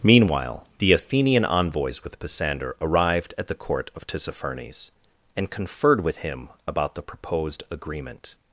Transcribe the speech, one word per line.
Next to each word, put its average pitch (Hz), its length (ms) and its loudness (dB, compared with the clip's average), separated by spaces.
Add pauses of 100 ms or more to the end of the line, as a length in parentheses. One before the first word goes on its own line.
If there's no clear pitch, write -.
Meanwhile 78 600 6 (140)
the 95 140 6
Athenian 131 520 4
envoys 76 580 0
with - 160 -14
Pisander 69 640 -4
arrived 85 560 0
at - 100 -6
the - 80 -4
court - 400 -6
of - 120 -12
Tissaphernes, - 840 -8 (460)
and 98 140 -4
conferred 110 500 2
with 80 180 -2
him 65 320 -8 (180)
about 76 280 -2
the 78 80 -10
proposed - 680 -6
agreement. 73 640 -12 (180)